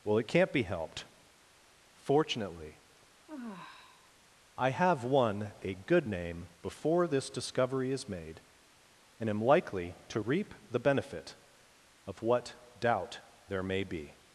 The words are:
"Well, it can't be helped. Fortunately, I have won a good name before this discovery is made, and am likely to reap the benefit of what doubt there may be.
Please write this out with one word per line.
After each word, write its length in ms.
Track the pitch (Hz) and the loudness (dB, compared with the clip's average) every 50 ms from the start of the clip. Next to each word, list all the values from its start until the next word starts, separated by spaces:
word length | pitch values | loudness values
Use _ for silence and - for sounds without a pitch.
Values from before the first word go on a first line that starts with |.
| _ | _
"Well, 140 | 104 104 | 2 2
it 100 | 110 113 | 2 2
can't 260 | - - 170 185 - - | 4 4 4 4 4 2
be 100 | 143 107 | -2 0
helped. 420 | 87 101 82 80 - - - - - - - - - _ _ _ _ - - - - - _ _ _ _ | 0 -4 -4 -6 -8 -8 -14 -14 -14 -20 -20 -20 -20 _ _ _ _ -20 -20 -20 -20 -20 _ _ _ _
Fortunately, 840 | - - - 139 151 156 - - 123 104 92 85 82 78 76 73 - - _ - - - _ - - - - 311 269 240 226 196 175 165 - - - - - - - - - - - - - - - - - _ | -10 0 4 4 4 4 2 -2 -4 -4 -6 -8 -12 -14 -16 -16 -20 -20 _ -20 -20 -20 _ -20 -20 -20 -16 -14 -12 -10 -10 -12 -12 -14 -16 -18 -20 -20 -20 -20 -20 -20 -20 -20 -20 -20 -20 -20 -20 -20 -18 _
I 140 | - 123 131 | -2 0 0
have 340 | 127 160 180 185 175 131 113 | 2 4 4 4 4 2 0
won 480 | 123 135 139 120 113 98 101 107 104 - - | 2 4 4 4 4 2 -2 -6 -8 -8 -6
a 120 | - 95 98 | -6 -6 -6
good 340 | 92 98 - 170 175 147 | -6 0 4 4 4 4
name 420 | 110 98 87 87 85 85 85 85 - - - | 2 -4 -4 -4 -6 -6 -8 -10 -14 -18 -10
before 460 | - 95 - - - 147 165 175 175 | -10 -10 -10 -2 0 2 2 2 2
this 220 | 165 147 135 - - | 2 2 0 0 -2
discovery 600 | - 127 - - - 127 127 123 135 131 127 127 | -8 -8 -8 -4 0 0 0 2 0 -2 -2 -2
is 180 | 139 131 - - | -2 -4 -4 -8
made, 320 | 98 87 80 78 80 - - - - - - _ _ _ _ - - - - - - - | -8 -8 -8 -12 -14 -16 -18 -20 -20 -20 -20 _ _ _ _ -20 -20 -20 -20 -20 -10 -4
and 100 | 110 110 | -2 -2
am 120 | 104 104 | -2 2
likely 540 | 110 123 147 180 - - - 92 87 87 87 - - - | 6 6 6 6 4 0 -6 -4 -4 -6 -8 -12 -16 -6
to 100 | - | -4
reap 380 | 117 101 110 143 190 208 - - - - - | -4 0 0 0 -2 -2 -6 -12 -20 -14 -4
the 100 | 113 123 | -4 2
benefit 560 | 117 143 139 127 - - - 80 - - - - - - _ - - _ _ _ _ _ _ _ _ | 2 2 2 2 -2 -4 -10 -12 -12 -14 -18 -18 -20 -20 _ -20 -20 _ _ _ _ _ _ _ _
of 160 | 101 95 - 113 | -14 -10 -4 0
what 320 | 113 120 123 117 - - - - - - - | 2 2 2 0 -6 -16 -16 -20 -20 -8 0
doubt 400 | - 117 117 98 87 - - - - - - - - - | 2 2 2 2 -2 -6 -10 -14 -16 -20 -20 -20 -10 -6
there 140 | 101 95 92 | -4 -2 -2
may 200 | 95 95 95 98 | 0 0 -2 -2
be. 320 | 92 95 82 71 73 - - - - | -2 -6 -8 -8 -10 -16 -20 -20 -20